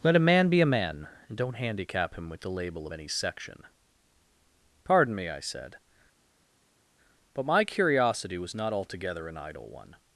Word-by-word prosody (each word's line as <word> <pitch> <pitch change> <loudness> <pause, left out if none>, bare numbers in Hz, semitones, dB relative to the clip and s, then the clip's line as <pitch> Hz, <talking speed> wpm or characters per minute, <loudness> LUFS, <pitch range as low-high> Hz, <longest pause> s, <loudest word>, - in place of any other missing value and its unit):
Let 165 +1 +6
a - - +9
man 180 +2 +7
be 175 0 +6
a 155 -4 +5
man 80 - -1 0.2
and 110 - -12
don't 125 -1 -3
handicap 110 -7 -3
him 85 - -11
with 80 0 -13
the - - -8
label 90 -4 -7
of 75 - -11
any 80 -2 -13
section." - - -5 1.2
"Pardon 175 -11 +5
me," 95 -4 -5
I - - -8
said, - - -9 1.6
"but 135 - -4
my 210 +7 +4
curiosity 125 - +1
was 90 +2 -8
not 110 0 -3
altogether 95 -4 -6
an 80 -1 -12
idle 80 - -13
one. - - -19
105 Hz, 170 wpm, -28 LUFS, 85-140 Hz, 1.6 s, a